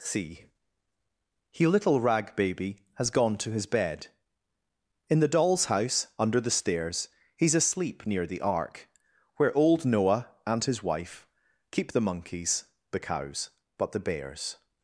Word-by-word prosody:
C - - -5 1.0
he 165 - +3
little 175 - +4
rag 110 -4 +1
baby 95 0 -2 0.2
has 120 -2 0
gone 110 -3 +3
to 110 +1 -4
his 105 -2 -3
bed - - -1 1.0
In 155 - +5
the 150 - +5
doll's 175 +4 +4
house 110 +7 +1
under 110 +3 +2
the 120 - -3
stairs, 85 -5 0 0.3
He's 165 -1 +5
asleep 165 +2 +1
near 95 -5 -1
the 90 0 -8
ark, - - -3 0.5
where - - +2
old 160 +2 +5
Noah 110 -1 +2 0.2
and 115 +1 0
his 125 -5 -1
wife 85 -1 -5 0.4
Keep - - -2
the 125 - +2
monkeys, 90 -4 -1 0.3
the - - -3
cows 70 0 -5 0.3
but - - -3
the - - -3
bears. 70 0 -6
110 Hz, 145 wpm, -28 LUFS, 95-140 Hz, 1.0 s, In